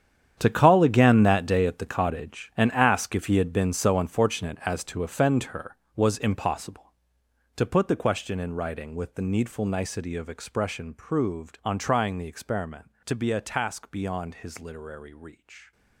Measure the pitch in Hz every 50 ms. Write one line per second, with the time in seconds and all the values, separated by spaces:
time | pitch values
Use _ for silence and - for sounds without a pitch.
0 | _ _ _ _ _ _ _ _ - 113 - - 143 160 180 185 170 135 107 120
1 | 127 127 117 110 104 101 98 95 87 85 95 92 92 87 - - - - - -
2 | 90 87 80 76 73 80 - - - - _ - 113 120 127 123 127 120 101 90
3 | - - - 95 - - 101 98 92 87 85 104 95 92 87 - - 104 95 92
4 | 87 82 - - 113 110 - - 92 82 78 - - 92 90 82 - - - 87
5 | 87 82 - - 139 139 139 127 - - - 80 - - - _ _ _ _ -
6 | 107 107 104 - - 110 95 - - 92 76 - - - 95 - _ _ _ _
7 | _ _ _ _ _ _ _ _ _ _ _ - 120 - - 185 196 - 160 -
8 | - 117 101 - - - 98 92 87 87 85 85 87 92 80 78 76 76 80 85
9 | 87 - _ - 95 92 98 107 120 117 - - 107 98 95 92 95 - - 101
10 | 87 87 85 85 82 82 82 - - - _ 113 104 98 - - 85 80 78 -
11 | - - 160 156 131 101 85 82 80 80 - _ _ 110 98 98 - - 131 120
12 | 113 101 92 90 87 80 - - - - 117 101 87 80 78 71 - _ _ _
13 | _ - 123 113 117 117 110 104 - - - 135 120 107 - - - _ - 101
14 | 98 95 92 90 87 85 82 - - 87 80 85 82 82 80 78 78 78 76 73
15 | 73 73 73 76 82 80 - _ _ _ - - - _ _ _ _ _ _ _